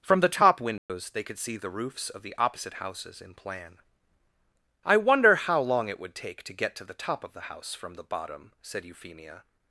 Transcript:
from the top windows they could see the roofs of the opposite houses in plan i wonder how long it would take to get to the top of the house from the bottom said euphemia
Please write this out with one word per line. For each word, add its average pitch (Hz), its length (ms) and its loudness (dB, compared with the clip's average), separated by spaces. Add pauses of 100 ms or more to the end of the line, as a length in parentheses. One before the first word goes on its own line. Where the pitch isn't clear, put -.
from 190 200 6
the 180 80 6
top 190 300 6
windows 104 520 -6
they 107 120 -6
could 104 140 -10
see 117 200 -6
the 98 120 -6
roofs 113 400 -6
of 98 140 -12
the 98 140 -12
opposite - 380 -2
houses - 460 -10
in 95 140 -18
plan 90 420 -12 (1040)
i 208 140 4
wonder 226 380 8
how 165 260 2
long 123 280 2
it 95 100 -6
would 90 160 -12
take - 300 -10
to 95 120 -14
get 107 200 -2
to - 80 -14
the 92 100 -14
top - 280 -4
of - 100 -14
the 85 200 -12
house - 220 -10
from 87 180 -12
the 85 100 -14
bottom 78 480 -6 (120)
said 98 200 -8
euphemia 85 600 -16 (260)